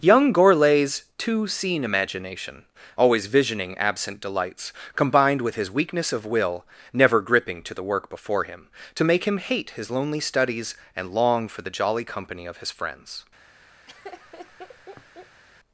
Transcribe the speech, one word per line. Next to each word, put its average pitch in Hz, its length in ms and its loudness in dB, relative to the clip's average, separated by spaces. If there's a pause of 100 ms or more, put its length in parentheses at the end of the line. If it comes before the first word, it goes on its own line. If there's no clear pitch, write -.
Young 240 300 8
Gourlay's 147 680 6 (160)
two 220 260 -2
scene 180 380 -4
imagination, 95 800 -4 (320)
always 117 300 4
visioning 110 500 0
absent 101 420 -4
delights, 95 540 -6 (220)
combined 139 480 2
with 117 100 -4
his 101 160 -4
weakness 160 420 -4
of 110 140 -6
will, 101 400 -2 (260)
never 123 300 4
gripping 98 400 0
to - 140 -12
the 92 80 -8
work 98 260 -4
before 95 360 -4
him, 87 240 -18 (260)
to - 80 0
make 170 220 2
him 202 120 0
hate 202 340 -6
his 110 200 -12
lonely 143 280 -4
studies 127 540 -2 (220)
and 92 160 -8
long 117 360 2
for - 140 -12
the 92 80 -10
jolly 110 340 -2
company 92 440 -12
of 87 100 -14
his - 140 -10
friends. - 540 -12 (2500)